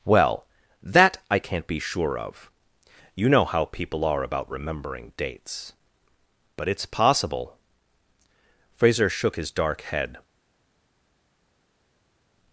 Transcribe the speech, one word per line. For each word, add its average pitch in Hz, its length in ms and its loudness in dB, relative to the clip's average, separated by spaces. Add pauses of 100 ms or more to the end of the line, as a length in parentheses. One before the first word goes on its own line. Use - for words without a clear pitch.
"Well, 85 420 4 (340)
that 180 360 4 (120)
I 98 100 2
can't - 280 -6
be 80 120 -4
sure 73 380 -4
of. 53 320 -12 (640)
You 104 160 0
know 127 160 6
how 80 200 -2
people 78 380 -6
are 73 200 0
about 67 260 -6
remembering 69 680 -10
dates. - 560 -10 (840)
But 78 100 -4
it's 98 180 -4
possible." 73 720 0 (1200)
Fraser 113 320 4
shook - 260 -2
his 80 160 -6
dark 78 300 -2
head. 69 360 -6 (2250)